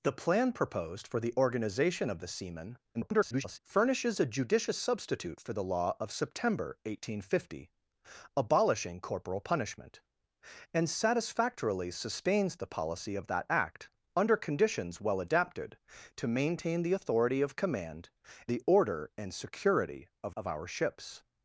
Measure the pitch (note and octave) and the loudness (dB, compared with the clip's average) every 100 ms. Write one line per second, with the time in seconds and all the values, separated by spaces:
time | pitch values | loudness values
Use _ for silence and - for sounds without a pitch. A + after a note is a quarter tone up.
0 | C#3+ C3+ - G3 B3+ A#3 - G2 E2 F2 | 0 0 2 4 2 0 -2 -2 -4 -8
1 | - A#2+ A2+ A#2+ C3 A#2+ A2 G2+ E3+ F3 | -4 -2 0 4 4 4 0 2 0 2
2 | D#3 F2+ F2 - F#2 E2 F2+ B2 _ A#2 | -2 -2 -6 -8 -8 -10 -12 -14 _ -8
3 | - G#3+ - C3 G#2 - _ G3 B3 B3+ | 0 2 2 0 -4 -10 _ 2 4 2
4 | A#3+ G3 C#3+ A#2 A#2+ A3 A3+ F#3 - B3 | 0 2 2 2 2 2 2 -2 -2 -2
5 | - - F2 D#2 - G#2+ F#2 F2+ F2 - | -2 -4 -4 -8 -6 -4 0 2 0 0
6 | A2 - D3+ - A#3+ G3 D2 - A2+ G#2+ | -6 -4 -4 0 0 0 -4 -6 -8 -8
7 | - G#2 - F3+ - C#2+ C2+ _ _ _ | -6 -8 0 -2 0 -14 -14 _ _ _
8 | - - - - A2+ D#3 G#3+ A2+ F#2 F2+ | -20 -20 -4 -2 4 6 6 4 -2 -8
9 | - F#2+ F#2 F#2+ - E3+ G#2+ - - - | -6 -6 -2 -6 0 0 0 -6 -16 -20
10 | _ _ _ _ - - - E3 E3 - | _ _ _ _ -20 -20 -4 0 0 2
11 | A3 A#3+ - - A#3+ - A2+ F#2+ F2+ - | 2 2 0 0 0 0 0 0 -2 -4
12 | A2 - - G#2 F#2+ - G2 - D#2+ F2 | -8 -2 2 2 2 -2 -8 -4 -4 -4
13 | - G2 F#2+ F2+ - D#3+ E2 - - _ | -4 -6 -2 -4 0 0 0 -6 -20 _
14 | _ - A3 G#3+ - D3 G#3+ - F2 E2+ | _ 0 4 2 2 2 2 2 -6 -4
15 | G#2 F#2+ F2 E3 F3+ - C2+ - _ - | 0 0 2 2 2 -4 -10 -12 _ -20
16 | - - B2 A#2+ C#3+ E3+ E3+ E3+ E3+ F#3+ | -18 -6 -2 2 0 0 -2 -2 0 0
17 | - A2+ A#2+ C3+ C#3 - G3 A2+ E2 D#2 | 2 4 4 2 0 0 -2 0 -4 -10
18 | F2+ _ - - - A#2+ - G3 C3+ D#2+ | -16 _ -20 -14 -4 -2 6 6 6 -2
19 | D2 - G2+ - - - G3+ E3+ E2+ C#2 | -6 -8 -8 -8 -10 0 2 2 0 -6
20 | - _ G#2 F#2 F#2+ D#2 F2 - D#3+ - | -14 _ -10 -6 -6 -6 -8 -4 -4 -4
21 | - - _ _ | -16 -18 _ _